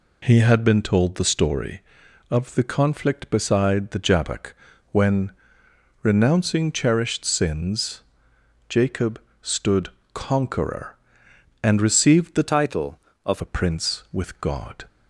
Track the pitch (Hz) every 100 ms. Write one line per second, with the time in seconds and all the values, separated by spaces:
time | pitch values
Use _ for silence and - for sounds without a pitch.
0 | _ _ - 117 113 113 113 107 - 92
1 | 90 92 92 - 78 69 - - _ _
2 | - _ _ 123 127 - 123 - 143 151
3 | 143 135 - 110 - 101 98 101 101 98
4 | - 90 73 - - _ - _ _ 101
5 | 101 98 95 _ _ _ _ _ _ _
6 | 110 104 117 175 175 165 160 - 127 113
7 | 117 - - - 85 78 87 107 - -
8 | _ _ _ _ _ _ _ 117 127 -
9 | 117 117 _ _ - - 110 98 87 _
10 | _ - - 135 131 - 78 - - _
11 | _ _ _ _ _ _ 110 104 107 -
12 | 147 165 170 - 151 147 147 - 71 -
13 | _ _ - 95 - - 92 82 - -
14 | _ 92 87 - 76 69 - - - _